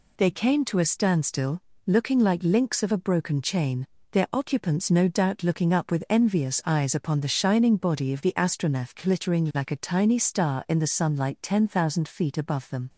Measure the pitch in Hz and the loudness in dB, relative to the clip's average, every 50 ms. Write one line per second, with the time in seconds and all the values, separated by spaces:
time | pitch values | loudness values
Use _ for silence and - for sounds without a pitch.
0 | _ _ _ - 202 185 175 - 208 247 277 294 269 - - 185 170 165 - - | _ _ _ 0 0 0 0 0 0 2 2 2 0 0 0 0 0 0 0 0
1 | 208 190 180 160 147 - - 143 131 135 151 180 _ - - - _ - 180 226 | 2 2 2 2 0 -2 -2 -2 -2 -2 -2 -6 _ -18 -20 -8 _ 2 2 2
2 | - - 269 254 226 196 180 170 180 170 185 233 262 233 - - 220 185 214 185 | 2 2 2 2 4 4 2 0 0 2 2 2 2 0 -2 -4 -2 -2 -2 -2
3 | - - 180 165 - - 151 143 - - - 180 151 135 131 127 131 _ - - | 0 0 0 0 0 -2 -4 -2 -2 -2 -2 0 0 0 -2 -4 -6 _ -14 -20
4 | - _ - 196 180 - - 254 277 - - 247 - 170 151 160 - - 175 175 | -20 _ -2 -2 -2 0 -4 -6 -2 -2 -4 -2 0 0 -2 -2 2 2 4 4
5 | 180 185 - - 190 190 196 - - 175 170 - 175 170 180 180 - - 170 165 | 4 2 2 0 0 0 -2 -2 -2 -2 -2 0 0 2 2 0 0 0 -4 -4
6 | - _ 214 226 240 214 190 165 135 131 131 - - 170 160 151 143 131 - 147 | 0 _ 2 2 4 4 2 0 0 -2 -4 -4 -2 0 0 0 0 0 -2 -4
7 | - 160 156 143 139 139 - - - 190 208 233 233 240 220 185 - 180 156 143 | -2 0 -2 0 0 -2 -2 0 2 2 4 4 4 4 2 2 2 -2 0 0
8 | 139 131 135 139 - 180 - - 180 180 - - - 156 139 131 123 - - - | -2 -4 -4 -2 -2 -2 0 0 0 0 -2 -2 -2 -2 -2 -2 -4 -8 -12 -6
9 | - 185 190 170 - 185 175 170 165 156 - 139 135 - 147 - - - 175 185 | -2 -2 -2 0 0 -2 0 0 0 0 -2 -4 -4 -4 -6 -8 -6 -2 0 2
10 | 208 214 240 233 - - - 208 175 147 135 131 - - 160 165 156 147 - - | 2 2 2 0 -2 -2 0 0 0 0 -2 -4 -2 -2 0 0 0 -2 -2 -2
11 | 170 156 151 139 135 135 - _ - - 196 214 220 208 - 185 165 156 - 170 | 0 0 0 0 -2 -4 -4 _ -6 -2 0 0 0 2 2 0 0 0 0 -2
12 | 156 - - - 180 143 - 156 147 - 151 135 - - - 127 127 127 _ | -4 -4 -4 -4 -4 -2 -2 -4 -4 -4 -4 -6 -6 -6 -8 -8 -8 -8 _